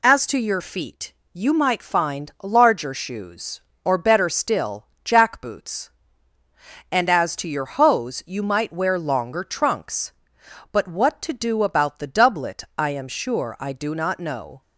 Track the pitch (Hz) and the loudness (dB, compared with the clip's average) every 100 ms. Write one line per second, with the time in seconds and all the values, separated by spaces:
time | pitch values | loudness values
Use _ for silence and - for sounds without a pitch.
0 | 247 277 - 269 220 190 - 190 131 _ | 6 4 2 -2 -2 -4 -4 -8 -8 _
1 | - _ _ 175 226 320 277 233 - 190 | -16 _ _ -4 0 2 2 -2 0 0
2 | 151 139 147 _ 196 226 240 202 139 135 | 0 -4 -10 _ 0 6 6 6 -4 -8
3 | - 117 90 87 - - _ _ 180 185 | -8 -10 -10 -14 -14 -14 _ _ -2 0
4 | 220 220 175 - - 208 113 101 _ _ | 4 4 2 -2 -2 -2 -2 -8 _ _
5 | - 226 226 - 123 95 - - - _ | 2 4 4 0 -12 -12 -12 -14 -14 _
6 | _ _ _ _ _ _ - - _ 185 | _ _ _ _ _ _ -20 -20 _ -2
7 | 175 175 170 - 170 143 135 - 302 170 | 2 2 2 -4 -6 -6 -6 4 4 4
8 | 120 - - 190 202 202 226 170 185 185 | -2 -12 -8 -6 -2 -2 -2 -2 -2 0
9 | 151 131 120 151 190 - 285 131 - - | 0 -2 -2 -8 -10 -2 0 -2 -6 -10
10 | - _ _ _ - - - 208 185 170 | -10 _ _ _ -20 -20 -2 -2 -2 0
11 | 240 - - 254 233 220 208 156 147 _ | 0 0 -10 -4 -2 0 2 2 0 _
12 | 143 208 247 190 117 - - - 151 143 | -4 4 4 4 -8 -10 -12 -4 -2 -4
13 | 131 - - 220 120 - 139 135 147 160 | -8 -8 -4 -2 -2 -6 -8 -6 -6 -2
14 | 165 185 165 120 73 135 _ | -4 -4 -6 -8 -10 -18 _